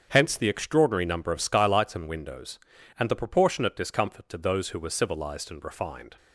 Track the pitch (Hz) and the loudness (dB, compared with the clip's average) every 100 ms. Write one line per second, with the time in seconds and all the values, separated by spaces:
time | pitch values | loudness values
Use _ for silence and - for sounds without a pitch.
0 | _ 139 151 - 107 - - 156 151 98 | _ 4 4 2 0 0 2 4 4 4
1 | 87 87 85 80 - 107 104 101 107 - | 0 -2 -2 -4 0 4 4 4 2 -4
2 | 80 80 71 65 64 - _ - - - | -6 -8 -8 -12 -14 -16 _ -20 -20 -4
3 | 117 120 117 180 185 - 110 - 92 - | -2 -2 0 4 4 2 -2 -2 -4 0
4 | 101 - - 92 90 95 90 85 80 - | -2 -4 -14 -4 0 0 -2 -6 -6 -4
5 | 104 78 73 73 - 78 78 - 87 64 | -4 -4 -6 -8 -12 -12 -12 -6 -8 -8
6 | 60 - _ | -18 -20 _